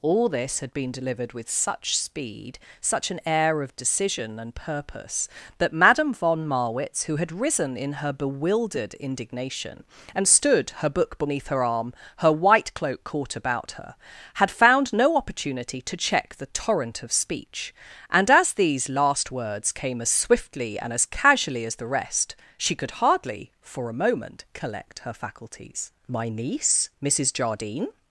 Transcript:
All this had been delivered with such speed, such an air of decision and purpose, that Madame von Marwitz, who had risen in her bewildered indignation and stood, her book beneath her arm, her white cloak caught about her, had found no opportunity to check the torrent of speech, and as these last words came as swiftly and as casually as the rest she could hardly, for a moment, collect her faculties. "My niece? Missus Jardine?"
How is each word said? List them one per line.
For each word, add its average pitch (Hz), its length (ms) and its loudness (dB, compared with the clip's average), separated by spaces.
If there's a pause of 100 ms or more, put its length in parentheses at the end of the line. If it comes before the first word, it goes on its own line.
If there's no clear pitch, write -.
All 214 260 4
this 135 320 -2
had 131 120 -10
been 131 180 -4
delivered 123 420 -6
with 117 160 -10
such - 460 -2
speed, 110 600 -6 (220)
such - 320 -2
an 175 120 -6
air 156 380 2
of 135 140 -8
decision 117 640 -2
and 113 160 -10
purpose, - 720 -6 (320)
that 170 140 2
Madame 240 380 6
von 165 360 0
Marwitz, 123 560 -2
who 156 140 -2
had 165 140 -2
risen 170 460 -2
in 139 160 -4
her 143 180 -4
bewildered 143 840 -2
indignation 131 880 -8 (320)
and 196 120 0
stood, 226 500 6
her 156 120 0
book 160 300 -2
beneath 143 300 -4
her 135 140 0
arm, 117 300 0 (240)
her 160 140 4
white 190 420 4
cloak 135 300 -6
caught - 320 -6
about - 380 -4
her, - 200 -14 (420)
had 196 140 4
found 254 420 6
no 269 240 4
opportunity 131 680 -4
to - 160 -8
check - 380 0
the 135 120 -10
torrent 139 560 -2
of 135 80 -8
speech, - 600 -4 (380)
and 196 220 4
as 349 220 8
these 151 360 2
last 139 420 2
words 110 400 -4
came 127 300 -6
as 113 80 0
swiftly 120 680 0
and 123 120 -6
as 117 140 2
casually 160 580 2
as 113 120 -6
the 117 120 -8
rest - 480 -2 (220)
she - 160 -2
could 135 180 -4
hardly, 233 600 0 (100)
for - 260 -8
a 113 60 -6
moment, 131 520 -2 (100)
collect - 440 -10
her 120 140 -10
faculties. - 800 -12 (160)
"My 117 200 -4
niece? 117 640 0 (100)
Missus 139 320 0
Jardine?" 113 580 -2 (220)